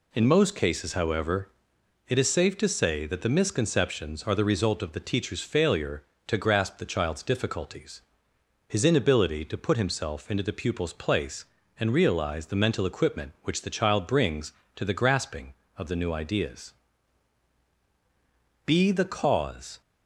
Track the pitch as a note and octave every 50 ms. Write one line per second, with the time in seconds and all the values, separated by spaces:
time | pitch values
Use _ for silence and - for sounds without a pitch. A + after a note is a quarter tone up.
0 | _ _ _ B2 A2 B2+ D#3+ F#3+ G#3 - - - - F2+ D#2 - - D#2+ - F#2
1 | E2+ D#2+ D#2+ D#2+ D#2 D#2+ F2+ G2 G2 _ _ _ _ _ _ _ _ _ _ _
2 | _ - C3 B2+ C3 - - F3+ F3 G3 G3 - A3 G3 - - - E2+ D#2 D2+
3 | D2+ D#2 F#2 F2+ - A2+ C3+ F3+ G3 G3 - - A2+ - - - F2+ - - -
4 | - D2+ D2+ D2+ - G#2+ G2 G2 G#2 G#2 G#2 E2+ A2 A2 G#2+ - G2+ E2+ D#2 F2+
5 | - - - B2 - - F#2+ - - - - D3+ D#3+ D#3 G#2 E2 D2 C#2+ D2 D2
6 | _ _ _ _ _ - A#2 G2+ - A2 G#2 G2+ F#2+ - - - - - - G#2
7 | F2 D#2+ D#2+ - - - B2+ - - F2+ - E2+ D2+ - - D#2 D2+ - - -
8 | _ _ _ _ _ _ _ _ _ _ _ _ _ _ - G#2+ A2 E3 E3+ C#3+
9 | G2+ C#3+ C3+ A#2+ F#2+ D#2 D2+ D2+ D#2 - - - - - - A#2+ G2+ F2 - -
10 | - D#2 D2+ D2 - - G#2+ G2 F#2+ G#2+ - - - B2 A2 - F2+ E2+ - _
11 | - - C#3 F2 C#2+ C#2+ - - - _ _ _ _ _ _ - A2+ A2+ A#2 D#3+
12 | F#3 C3+ F2+ E2 D2+ D2 D2 D#2+ D#2+ - G2+ G2 G#2+ A2+ G#2+ - F#2+ F2+ - -
13 | E3 - - D#2+ C#2+ D2 - _ _ - - - - - - - A#2 G#2 G#2 G#2
14 | F2 - B2+ C#3+ B2 F2 D2+ D2+ D2 - _ _ _ _ _ - G#2 F#2 G2 -
15 | A#2+ B2+ C3+ C3 - - - C#2 C2+ C2 - _ _ _ _ - F#2 D#2 F2+ F2
16 | F2 F2 D#2+ D#2 D#2 D2+ G#2 G#2 E2+ C2+ B1 - - - _ _ _ _ _ _
17 | _ _ _ _ _ _ _ _ _ _ _ _ _ _ _ _ _ _ _ _
18 | _ _ _ _ _ _ _ _ _ _ _ _ _ - D3+ F3 F#3 G3+ G3 F#3+
19 | F3+ - - - - D3 A#2+ E2 D2 C2+ B1 B1+ - - - - _ _ _ _
20 | _